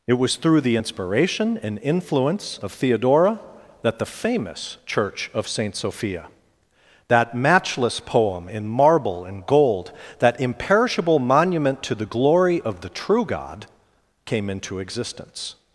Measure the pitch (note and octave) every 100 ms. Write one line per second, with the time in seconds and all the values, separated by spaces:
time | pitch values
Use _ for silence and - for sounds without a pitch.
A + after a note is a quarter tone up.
0 | - B2 B2+ - E3 D#3 B2+ A2+ G#2+ -
1 | F2+ G#2+ F#3 - A3+ A3+ G#2+ G#2 C3+ F3
2 | F3+ C#3+ C3+ G3+ - - F#2+ - C3+ A2+
3 | B2 D3 F#3 A3 - - - _ A#2 -
4 | G#2+ - A3 A#3+ F#2+ D#2 - - - -
5 | G2+ - - A2+ - - G#2 - G#2+ -
6 | G#2+ F2 - _ _ _ _ _ _ _
7 | _ A#2 A#2 A#2+ C#3 F#3 - - A#2 -
8 | - B2 A2 F2+ F2+ A2 G#2+ A#2+ D3 E3
9 | A2 F2+ F#2 G2 F2+ C#3+ C#3 F#2+ F2 -
10 | - - A#2+ A#2+ B2+ A#2 - G3+ A#3+ -
11 | E3+ D#3 B2 C#3 F3+ E3+ C#3+ C3+ - G#2+
12 | G#2 A2+ C#3 F3 F3+ F3 A2+ F2+ F2 -
13 | - A3 G3 E2+ C#2 F2 - _ _ _
14 | _ _ - A2+ G2+ G2 - F#2+ F#2 A#2
15 | A#2 - - - - - _